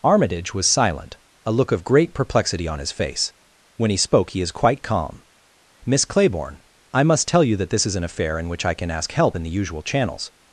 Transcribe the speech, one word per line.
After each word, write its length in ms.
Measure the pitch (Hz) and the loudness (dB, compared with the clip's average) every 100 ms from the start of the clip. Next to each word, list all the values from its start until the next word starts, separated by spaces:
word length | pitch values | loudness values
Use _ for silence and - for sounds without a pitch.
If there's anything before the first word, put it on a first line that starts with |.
Armitage 500 | 139 208 117 87 85 | 4 4 2 -2 -4
was 120 | 98 | -2
silent, 520 | 90 - 113 76 - - _ _ | 0 2 2 0 -10 -20 _ _
a 60 | 113 | -2
look 200 | 113 131 | 0 2
of 120 | 101 | 0
great 300 | 82 139 170 | 4 4 4
perplexity 540 | - 135 120 101 87 82 | -2 0 0 0 -4 -4
on 120 | 73 | -6
his 120 | 69 | -8
face. 420 | - 76 - - _ _ _ _ - | -6 -6 -4 -6 _ _ _ _ -2
When 140 | 113 | 0
he 60 | 95 | 2
spoke 340 | - 131 92 | 4 2 2
he 100 | 95 | -2
is 100 | 87 | -4
quite 300 | - 117 139 | 2 2 2
calm. 400 | - 101 78 - _ _ _ _ _ _ | -2 -2 -2 -10 _ _ _ _ _ _
"Miss 200 | - 139 | -2 0
Claiborne, 580 | - 196 196 87 67 71 _ _ _ | 2 2 2 0 -8 -12 _ _ _
I 100 | 127 | 0
must 240 | 151 156 - | 2 2 2
tell 160 | 175 | 2
you 120 | 139 101 | 4 2
that 120 | 92 | 0
this 160 | 107 | 0
is 100 | 110 | -2
an 80 | 95 | -2
affair 360 | 85 - 80 80 | -4 -4 -2 -2
in 100 | 85 | -4
which 160 | 85 | -4
I 80 | 92 | -4
can 160 | 85 87 | -2 -4
ask 220 | 80 - | -4 -4
help 260 | - 151 | 0 0
in 80 | 87 | 0
the 60 | 82 | -4
usual 340 | 92 98 78 | -4 -4 -6
channels. 480 | - 139 110 - - _ _ | -4 -2 -2 -4 -12 _ _